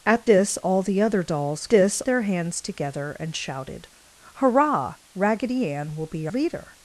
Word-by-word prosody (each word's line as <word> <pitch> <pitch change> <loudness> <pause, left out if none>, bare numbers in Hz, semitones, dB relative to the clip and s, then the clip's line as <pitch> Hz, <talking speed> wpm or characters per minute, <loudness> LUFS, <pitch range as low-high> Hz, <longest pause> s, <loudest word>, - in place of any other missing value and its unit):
At 225 +2 +3
this 200 -2 +5
all 185 +3 +1
the 200 +1 0
other 215 -4 +2
dolls 150 -2 -4
this 200 -2 +5
their 250 -1 +2
hands 175 -5 -2
together 145 -6 -7
and 160 0 -8
shouted, 135 -1 -8 0.5
"Hurrah! 275 +2 +3 0.2
Raggedy 225 - 0
Ann 145 +2 -7
will 160 0 -7
be 160 -1 -7
leader." 290 - -4
190 Hz, 160 wpm, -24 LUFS, 155-225 Hz, 0.5 s, this